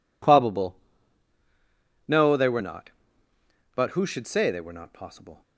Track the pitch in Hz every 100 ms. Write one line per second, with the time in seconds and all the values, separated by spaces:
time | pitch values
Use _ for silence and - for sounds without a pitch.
0 | _ _ - 143 120 98 92 - _ _
1 | _ _ _ _ _ _ _ _ _ _
2 | - 156 151 143 131 120 92 80 - _
3 | _ _ _ _ _ _ _ - 127 175
4 | 190 131 113 202 180 87 85 85 85 -
5 | 90 - - 78 _